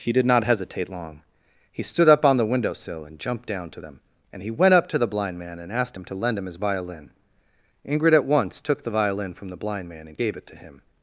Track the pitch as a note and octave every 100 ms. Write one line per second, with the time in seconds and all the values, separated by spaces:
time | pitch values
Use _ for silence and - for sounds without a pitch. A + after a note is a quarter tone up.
0 | - A#2+ B2+ B2 A2+ A2 F2+ - F#2 F#2
1 | D#2+ D2+ _ _ _ _ _ - A2 -
2 | D#3+ D3 C#3+ C3 A2 B2+ G#2+ E2+ - E2
3 | D2+ D#2 B2+ A#2 - G2 E2+ F2 E2 D2
4 | _ _ _ F2+ G2 A2+ F#3 F3+ E3 C#3+
5 | A#2 G#2 G2 F2 F2 E2+ F2 A2+ A#2+ -
6 | F2+ F#2+ A#2+ G#2 F#2 E2+ G#2 G2 F2+ E2
7 | D2 _ _ _ _ _ _ _ - D3+
8 | D#3+ D#3 C3 D3 G2 - - C#3 A#2+ G#2+
9 | G#2 G2 F#2+ F2 G2 F2+ G#2 G2+ F2 E2
10 | D#2 D#2 A#2 E2+ - D2 D2+ C#2 _ _